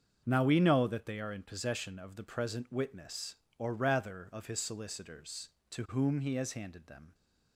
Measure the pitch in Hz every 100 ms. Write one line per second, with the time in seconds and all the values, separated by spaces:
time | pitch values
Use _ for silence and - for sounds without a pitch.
0 | _ _ 123 127 131 160 175 135 120 110
1 | - 107 107 101 - 98 123 117 - 92
2 | 92 98 107 - 117 113 123 123 131 92
3 | 82 - - - _ _ 117 113 131 131
4 | 104 92 87 110 - 113 - 110 107 -
5 | 87 76 73 - - _ _ - 110 123
6 | 139 147 135 127 131 117 98 85 80 69
7 | 80 _ _ _ _